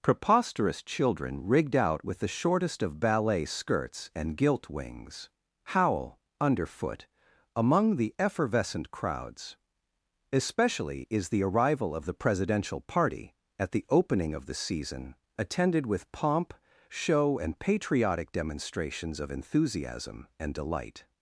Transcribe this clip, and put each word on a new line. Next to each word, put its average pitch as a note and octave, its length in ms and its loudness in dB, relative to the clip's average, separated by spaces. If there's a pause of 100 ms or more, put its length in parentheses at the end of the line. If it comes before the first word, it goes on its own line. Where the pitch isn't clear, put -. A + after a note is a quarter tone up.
Preposterous C#3+ 800 2
children D2 640 -2
rigged C#3+ 280 2
out E2+ 280 2
with F#2 160 -6
the G#2 80 -2
shortest F3 540 -2
of D#2 180 -2
ballet G#2+ 460 2
skirts - 720 -4
and D#2+ 200 -2
gilt C3+ 320 0
wings, B1 640 -10 (360)
howl, G#2 520 0 (220)
underfoot, F2+ 680 0 (460)
among E3+ 440 4
the A2+ 200 0
effervescent A#2+ 760 0
crowds. B1 680 -8 (760)
Especially G#2+ 760 0
is G#2 200 0
the G2+ 140 2
arrival A2+ 500 2
of D#2 120 -4
the E2+ 100 -4
presidential G2+ 680 0
party, - 540 -2 (240)
at G2 140 -2
the G#2+ 180 0
opening F#2+ 460 2
of C2+ 100 -10
the C2 80 -8
season, C2 600 -6 (200)
attended E3 480 0
with G#2 280 -2
pomp, D#3+ 420 0 (340)
show D3 520 2
and D#2+ 180 -4
patriotic A2 760 2
demonstrations D#2 840 -4
of C#2+ 140 -6
enthusiasm C2+ 960 -2 (100)
and D2 160 -4
delight. D2 540 -6 (140)